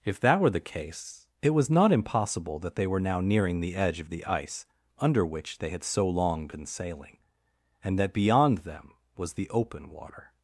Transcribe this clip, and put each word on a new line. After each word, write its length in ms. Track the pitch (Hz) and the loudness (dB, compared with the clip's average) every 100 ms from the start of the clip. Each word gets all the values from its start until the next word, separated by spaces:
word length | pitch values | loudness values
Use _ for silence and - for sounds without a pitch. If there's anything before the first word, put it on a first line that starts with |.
If 160 | - 98 | -4 2
that 200 | 120 180 | 4 4
were 100 | 165 | 2
the 100 | 87 | 0
case, 680 | - 85 76 - - - _ _ | -6 -10 -10 -12 -16 -18 _ _
it 100 | 143 | 2
was 180 | 156 139 | 2 4
not 220 | 160 208 | 4 6
impossible 680 | 135 107 117 104 - 82 78 | 4 2 -2 0 -4 -6 -6
that 160 | 87 | -6
they 120 | - 95 | -2 0
were 120 | 95 | 0
now 220 | 95 90 | 0 0
nearing 380 | 92 107 95 87 | 2 4 2 0
the 160 | 87 | -2
edge 240 | 92 95 82 | 0 -2 -2
of 120 | 80 | -8
the 140 | 85 - | -8 -4
ice 400 | 87 71 - - _ _ _ | -4 -4 -14 -16 _ _ _
under 260 | 147 131 | 0 2
which 340 | 85 78 - - | 0 -4 -10 -8
they 120 | 80 | -8
had 140 | 87 | -6
so 240 | - - 95 | -4 0 2
long 380 | 87 87 80 76 | 2 0 -2 -6
been 200 | 76 76 | -12 -12
sailing, 520 | - 90 76 71 _ _ _ _ _ _ _ | -10 -10 -10 -16 _ _ _ _ _ _ _
and 160 | 98 95 | -2 0
that 160 | 98 | 0
beyond 440 | 101 101 123 147 98 | 2 4 6 4 2
them 360 | 85 78 - _ _ - | -4 -14 -18 _ _ -8
was 180 | 87 | -8
the 160 | - 98 | -6 -2
open 400 | 113 113 76 78 | 0 -2 -8 -14
water. 420 | 78 - - - _ | -16 -16 -18 -20 _